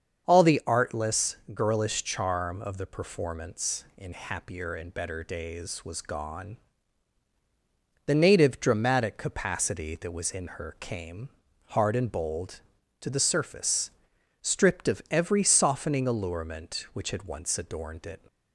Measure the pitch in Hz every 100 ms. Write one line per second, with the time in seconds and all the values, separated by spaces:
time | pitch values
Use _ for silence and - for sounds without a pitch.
0 | _ _ - 180 165 147 - 120 123 117
1 | 110 - - - - 107 107 110 107 -
2 | - - 95 87 87 90 101 92 95 -
3 | 90 - 87 82 82 - - - - -
4 | 95 87 - 92 - 90 87 85 85 92
5 | 87 80 80 85 82 85 82 - 95 82
6 | - 76 76 82 98 113 _ _ _ _
7 | _ _ _ _ _ _ _ _ _ _
8 | - 147 175 202 143 - 131 107 120 131
9 | 113 - 151 - 98 87 - 92 78 78
10 | 87 85 87 95 87 - 78 - - 87
11 | 82 90 135 _ _ _ _ 117 107 120
12 | 120 92 80 80 95 - _ _ _ _
13 | - 139 - 170 - - - - - _
14 | _ _ _ _ - - 190 - - -
15 | - 156 175 202 190 - 165 131 160 139
16 | 127 113 92 87 80 80 82 - - 104
17 | - 98 95 76 85 - 87 82 80 80
18 | - - _ _ _